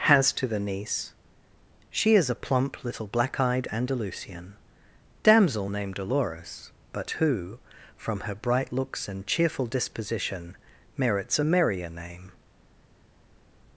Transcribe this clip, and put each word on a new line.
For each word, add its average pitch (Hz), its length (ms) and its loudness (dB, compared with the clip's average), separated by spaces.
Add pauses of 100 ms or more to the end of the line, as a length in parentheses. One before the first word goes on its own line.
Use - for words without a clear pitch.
Has 139 280 6
to - 140 -2
the 110 120 -2
niece, 101 540 -6 (760)
she 220 240 4
is 143 160 4
a - 120 -2
plump 135 400 0
little 113 220 -6
black 120 340 0
eyed 127 320 2
Andalusian. 107 880 -4 (640)
damsel 147 480 6
named 101 280 -4
Dolores, 95 760 -2 (220)
but - 260 -4
who 110 400 0 (360)
from 104 260 -4
her 104 140 -4
bright 123 360 0
looks 131 380 -4
and 98 180 -8
cheerful 160 380 0
disposition 101 920 -4 (400)
merits 107 400 0
a 151 60 2
merrier 131 480 2
name. 87 420 -12 (1400)